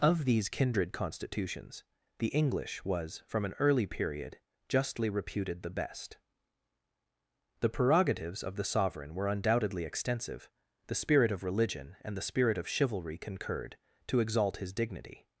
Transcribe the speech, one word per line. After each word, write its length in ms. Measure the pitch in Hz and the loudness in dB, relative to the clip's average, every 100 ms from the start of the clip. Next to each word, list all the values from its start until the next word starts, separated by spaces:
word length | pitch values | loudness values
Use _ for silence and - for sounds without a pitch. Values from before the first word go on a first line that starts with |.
Of 240 | 151 175 | 6 4
these 240 | 131 113 101 | 4 4 2
kindred 440 | - 131 110 90 | 2 4 4 0
constitutions 880 | - 87 - - - 92 - 50 - _ _ _ _ | 0 -4 -4 -4 -2 -2 -4 -10 -16 _ _ _ _
the 120 | 117 | 0
English 540 | 151 151 92 62 - | 2 2 0 -2 -6
was, 380 | 95 87 80 - _ | -2 -2 -2 -10 _
from 180 | 113 | -2
an 80 | 101 - | -2 2
early 260 | 143 135 | 4 4
period, 540 | 98 - 90 73 65 - _ _ _ | 2 -2 -2 -2 -8 -12 _ _ _
justly 440 | 131 139 - 113 | 0 2 -2 0
reputed 500 | 101 - 107 92 87 | 0 -2 -4 -2 -4
the 80 | 87 | -4
best. 480 | 92 76 - - - _ _ _ _ _ _ _ _ _ _ _ _ _ _ | -4 -6 -8 -14 -18 _ _ _ _ _ _ _ _ _ _ _ _ _ _
The 100 | 113 | -2
prerogatives 720 | - 127 165 180 101 82 95 | 2 4 4 4 0 -4 -6
of 140 | - | -6
the 80 | 98 | -4
sovereign 500 | 98 110 95 78 71 | -2 2 0 -2 -6
were 140 | 85 101 | -2 0
undoubtedly 560 | 101 107 120 107 87 | 2 2 2 2 -2
extensive. 680 | 80 - - 120 - 64 - _ _ _ - | -4 -4 -4 -4 -4 -10 -12 _ _ _ -6
The 80 | |
spirit 360 | 113 - 147 113 | -6 4 6 6
of 120 | 95 | 2
religion 540 | 95 98 113 - 67 90 | 0 2 0 0 -10 -12
and 140 | 107 98 | -8 -6
the 40 | |
spirit 340 | - 131 123 95 | -2 2 2 2
of 100 | 85 | -2
chivalry 520 | - 135 104 82 80 | 0 0 0 -4 -6
concurred 580 | - 95 - 80 58 - _ _ - | -8 -8 -4 -4 -6 -14 _ _ 0
to 120 | 123 | 2
exalt 380 | 113 110 101 - | 2 2 0 -2
his 160 | 95 | -6
dignity. 540 | 101 113 87 - - _ _ | -4 -4 -4 -12 -18 _ _